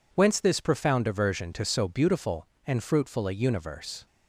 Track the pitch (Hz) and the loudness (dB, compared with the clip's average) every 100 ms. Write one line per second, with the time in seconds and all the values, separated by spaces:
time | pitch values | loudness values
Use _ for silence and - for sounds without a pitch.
0 | _ - 202 - 202 160 - 147 156 131 | _ 2 2 4 0 2 0 0 2 2
1 | 113 98 101 92 87 90 110 - 98 104 | 0 2 0 0 -6 -6 -4 -2 -2 0
2 | 165 185 107 82 - _ - 123 - 156 | 2 2 -2 -6 -8 _ -4 -4 0 0
3 | 135 123 98 98 127 104 80 71 - - | 0 -2 -4 0 0 0 -4 -12 -12 -14
4 | - _ | -16 _